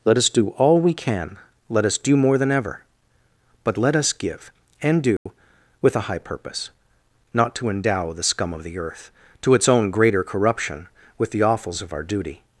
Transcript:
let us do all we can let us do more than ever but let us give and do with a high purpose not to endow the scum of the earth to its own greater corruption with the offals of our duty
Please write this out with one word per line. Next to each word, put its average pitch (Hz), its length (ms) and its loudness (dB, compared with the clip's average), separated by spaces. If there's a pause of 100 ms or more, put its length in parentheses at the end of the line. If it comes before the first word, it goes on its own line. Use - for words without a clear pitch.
let 113 140 2
us 123 120 0
do 107 280 0
all 156 220 4
we 170 160 2
can 92 400 -6 (340)
let 107 160 2
us 101 140 0
do 143 180 2
more 135 220 2
than 135 120 0
ever 120 280 -4 (840)
but 101 140 -2
let 131 180 2
us 151 180 0
give - 380 -8 (300)
and 156 220 2
do 117 280 0 (480)
with 135 160 4
a 110 120 -2
high 92 100 -4
purpose - 540 -10 (640)
not 117 220 2
to 120 120 -4
endow 98 420 -2
the 82 120 -8
scum 87 280 -4
of 80 120 -10
the 85 160 -10
earth - 320 -12 (320)
to 131 100 4
its - 160 4
own 113 220 4
greater 104 320 2
corruption 98 640 -2 (320)
with 113 100 0
the 107 140 0
offals 107 400 -2
of 85 100 -12
our 76 80 -6
duty 82 400 -6 (180)